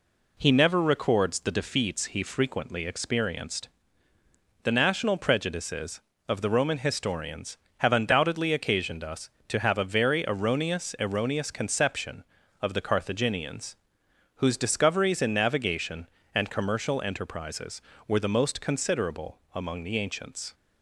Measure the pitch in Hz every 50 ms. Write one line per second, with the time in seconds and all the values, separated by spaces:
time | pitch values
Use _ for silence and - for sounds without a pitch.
0 | _ _ _ _ _ _ _ _ - 147 131 131 151 170 180 180 165 156 143 -
1 | - - 120 104 95 87 - - _ 110 85 101 - - - 139 120 92 - -
2 | - - - 98 92 - - - 135 131 - 95 82 - - 87 82 87 - -
3 | - _ 120 117 110 95 82 - - 80 - - - - _ _ _ _ _ _
4 | _ _ _ _ _ _ _ _ _ _ _ _ _ 120 113 123 139 180 190 -
5 | - 220 196 175 - - 127 107 - - 78 85 - - - 76 78 78 - -
6 | _ _ _ _ _ - 110 95 104 104 107 123 139 156 160 135 120 147 127 -
7 | - 107 87 82 78 78 78 82 85 - - _ _ _ _ _ - 120 120 117
8 | 110 - 127 135 156 165 160 160 165 160 156 147 - - 107 95 87 - 85 80
9 | 82 78 80 - - - _ _ _ - - 107 117 113 98 104 98 95 104 110
10 | 117 127 147 165 165 - 104 95 101 113 123 143 156 165 175 175 - - - -
11 | 107 101 98 104 113 127 143 151 147 - - - 110 101 - - 151 135 - -
12 | - - - - - _ _ _ _ _ _ _ - 101 95 101 - - 110 92
13 | - - 92 101 123 120 104 87 78 69 - - - - - _ _ _ _ _
14 | _ _ _ _ _ _ _ _ 135 131 123 - - - - - 151 156 165 190
15 | 190 190 180 - 135 113 107 104 107 120 139 147 120 95 82 80 - - 80 87
16 | 87 _ _ _ _ _ _ 107 101 - - 110 101 98 107 113 - - 139 131
17 | - 98 92 - 95 - - 85 78 78 76 - 80 82 - - _ - - -
18 | - - 107 107 101 101 104 117 135 143 - - - - 143 135 - - 185 139
19 | 98 85 78 - 78 - - _ _ _ - 92 90 85 85 90 82 90 110 110
20 | 104 92 - - - - - - - - - _ _ _ _ _